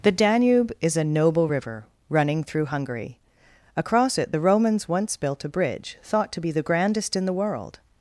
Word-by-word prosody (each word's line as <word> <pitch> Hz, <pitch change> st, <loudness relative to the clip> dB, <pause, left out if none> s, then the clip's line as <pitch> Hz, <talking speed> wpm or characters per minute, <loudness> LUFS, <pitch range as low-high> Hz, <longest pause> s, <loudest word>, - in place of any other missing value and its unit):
The 210 Hz, -, +6 dB
Danube 235 Hz, +4 st, +4 dB
is 165 Hz, 0 st, +1 dB
a 160 Hz, -, +2 dB
noble 160 Hz, +2 st, +3 dB
river, 120 Hz, -7 st, -5 dB, 0.2 s
running 150 Hz, 0 st, +1 dB
through 155 Hz, +1 st, -3 dB
Hungary. 130 Hz, -5 st, -7 dB, 0.6 s
Across 235 Hz, +10 st, +2 dB
it -, -, -2 dB
the 160 Hz, -, -1 dB
Romans 210 Hz, +4 st, +3 dB
once 185 Hz, +6 st, -1 dB
built 140 Hz, -1 st, -5 dB
a 150 Hz, -, -6 dB
bridge, 180 Hz, +4 st, -4 dB
thought 215 Hz, -1 st, -1 dB
to 180 Hz, -, -6 dB
be 170 Hz, -1 st, -3 dB
the 155 Hz, 0 st, -1 dB
grandest 195 Hz, +7 st, 0 dB
in 190 Hz, -1 st, -1 dB
the 185 Hz, -, -1 dB
world. 200 Hz, +2 st, -5 dB
170 Hz, 185 wpm, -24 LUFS, 150-210 Hz, 0.6 s, The